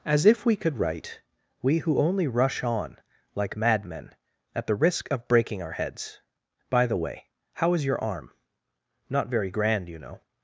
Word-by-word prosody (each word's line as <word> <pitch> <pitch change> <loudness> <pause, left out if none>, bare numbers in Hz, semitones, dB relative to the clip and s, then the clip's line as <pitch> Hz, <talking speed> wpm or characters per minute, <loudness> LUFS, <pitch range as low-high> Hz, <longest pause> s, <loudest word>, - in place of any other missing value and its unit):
As 150 -1 +2
if 215 0 +7
we 230 -2 +5
could 165 - -2
write 80 -3 -4 0.4
we 140 +6 +3
who 160 -4 +1
only 175 +2 +2
rush 130 +1 +1
on, 120 -3 -2 0.4
like 100 -1 -3
madmen, 105 -7 -1 0.4
at - - -3
the 110 - +1
risk 165 - +1
of 125 -4 -2
breaking 115 -4 +3
our 80 -2 -7
heads! - - -6 0.5
By 125 0 +4
the 115 - -1
way, 85 -2 -6 0.3
how 170 +1 +2
is 160 -5 0
your 135 - 0
arm?" 95 -9 -5 0.8
"Not 140 +1 0
very 110 -6 -1
grand, 105 -3 0
you 80 - -11
know." 75 - -14
120 Hz, 180 wpm, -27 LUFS, 105-150 Hz, 0.8 s, if